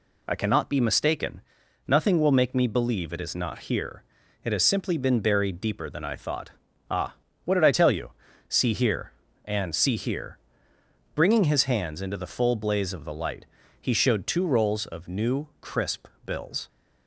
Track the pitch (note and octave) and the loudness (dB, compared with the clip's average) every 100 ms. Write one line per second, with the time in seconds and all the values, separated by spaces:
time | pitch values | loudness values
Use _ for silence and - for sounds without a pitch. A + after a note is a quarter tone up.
0 | _ _ - F2+ G#2 C3 - C#3 A#2 - | _ _ -6 -2 2 2 2 0 2 2
1 | D3+ D#3 C2+ E2+ _ _ _ _ - C#3+ | 0 0 -4 -8 _ _ _ _ 2 2
2 | G#3 F3 D3+ C3 B2+ B2+ B2 A#2 A#2+ G#2 | 4 4 6 4 4 2 2 0 0 -2
3 | D#2+ E2 E2 F2+ F2 F#2 - A#2 D2+ - | -2 -4 -6 -4 -6 -6 -4 -2 -2 -10
4 | _ _ _ _ A#2+ G#2 - G3 F#3 D#3+ | _ _ _ _ -4 0 0 0 -2 -2
5 | C3 B2 G#2+ G#2 G2+ F#2 A2+ - D#2+ D#2+ | 2 2 2 2 0 -2 -4 -4 -8 -6
6 | D2 C#2+ - C#2 - - _ _ _ F#2 | -8 -8 -8 -8 -10 -20 _ _ _ -4
7 | - - _ _ - F#3 D#3 C3+ E3+ F#2 | -4 -8 _ _ -2 4 4 6 2 2
8 | A#1+ _ - - _ - A#2+ G2+ A#2+ D2 | -6 _ -20 -20 _ -2 0 2 0 0
9 | - _ _ _ - G#2 F2+ - C#3 A2 | -6 _ _ _ -4 -4 -2 -2 -2 -2
10 | B2 E2 G#1+ - _ _ _ _ _ _ | -4 -6 -8 -16 _ _ _ _ _ _
11 | _ - F3+ A3+ D#3 D3 C3+ A#2 E2+ D#2 | _ 0 4 4 4 2 0 0 -2 -4
12 | F#2+ F#2+ F2+ - B2 A#2 G#2+ G#2 F#2 F2+ | -6 -4 -6 0 0 2 0 0 0 -6
13 | D2+ D2+ D#2+ C2 - _ _ _ - A2+ | -8 -4 -6 -6 -16 _ _ _ -4 0
14 | C3 A2 - E3+ F#3 B2 G#2+ G#2+ - E2+ | 2 0 0 -2 2 2 2 -2 -6 -10
15 | F2 F#2 A2+ C3+ D3+ _ - B2+ F#2+ - | -6 -2 0 -2 -6 _ -6 -2 -2 -6
16 | - _ - D#2+ A1 - - _ _ _ | -14 _ -8 -8 -6 -12 -12 _ _ _